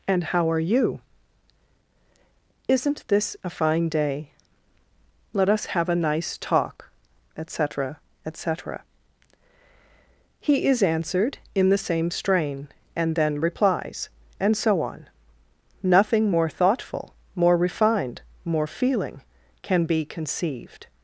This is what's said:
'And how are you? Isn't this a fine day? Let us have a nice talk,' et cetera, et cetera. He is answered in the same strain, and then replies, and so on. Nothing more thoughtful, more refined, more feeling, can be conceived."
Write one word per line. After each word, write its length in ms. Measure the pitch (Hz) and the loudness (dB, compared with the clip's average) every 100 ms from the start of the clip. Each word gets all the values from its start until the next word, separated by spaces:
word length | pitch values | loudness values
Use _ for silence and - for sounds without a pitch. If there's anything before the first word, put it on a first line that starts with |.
| - | 0
'And 180 | 185 | 0
how 260 | 160 175 165 | 0 0 2
are 80 | 165 | 0
you? 400 | 165 240 208 - _ _ _ _ _ _ _ _ _ _ _ _ _ _ _ _ - | 2 2 2 -2 _ _ _ _ _ _ _ _ _ _ _ _ _ _ _ _ -2
Isn't 360 | 262 285 294 - | 0 0 -4 0
this 280 | 208 - - | 0 0 -8
a 60 | 180 | -10
fine 400 | - 156 160 170 | -2 0 2 0
day? 420 | 156 147 139 147 _ _ _ _ _ _ _ _ _ _ | 0 -2 -4 -8 _ _ _ _ _ _ _ _ _ _
Let 160 | 202 190 | 0 2
us 180 | 214 - | 0 0
have 220 | 185 170 | -2 0
a 60 | |
nice 420 | 175 160 151 - - | 0 0 -2 -4 -10
talk,' 520 | - 160 - - - _ _ _ _ - | 0 2 2 -8 -20 _ _ _ _ -14
et 120 | 160 | -10
cetera, 500 | - 147 - 131 151 _ _ | -4 -4 -2 -6 -8 _ _
et 100 | - | -12
cetera. 480 | - - 160 - - _ _ _ _ _ _ _ _ _ _ _ _ _ _ _ _ | -6 -6 -6 -8 -12 _ _ _ _ _ _ _ _ _ _ _ _ _ _ _ _
He 260 | - 285 | 0 2
is 160 | 269 247 | 2 2
answered 560 | 175 160 165 180 240 - - | 2 2 -2 -2 -2 -4 -6
in 160 | 196 190 | 2 2
the 80 | 196 | 2
same 320 | - 165 170 | 0 -2 -2
strain, 600 | - - 185 151 139 143 - _ | -2 0 0 0 -6 -12 -18 _
and 200 | - 165 | -2 -2
then 240 | 160 151 147 | 2 0 0
replies, 680 | 165 - 202 165 - - - _ _ _ | -2 2 2 2 -6 -12 -14 _ _ _
and 180 | 202 220 | 0 2
so 240 | 220 190 | 2 0
on. 260 | 123 101 - _ _ _ _ _ _ _ | -2 -6 -20 _ _ _ _ _ _ _
Nothing 480 | 185 180 214 220 214 | 4 4 4 2 2
more 200 | 170 160 | 2 0
thoughtful, 640 | - 180 240 - - - _ _ 180 | 2 2 2 -4 -8 -10 _ _ 0
more 220 | 175 175 | 2 4
refined, 640 | 175 - 220 220 127 123 - - 170 | 0 2 2 2 -4 -8 -18 -12 -4
more 220 | 160 151 | -2 -2
feeling, 540 | - 254 247 139 - _ _ _ _ | -2 0 0 -4 -10 _ _ _ _
can 240 | - 180 160 | 0 0 2
be 200 | 160 151 | 0 -2
conceived." 840 | - 156 - 165 127 - - - _ | -8 -8 -4 -4 -6 -12 -18 -20 _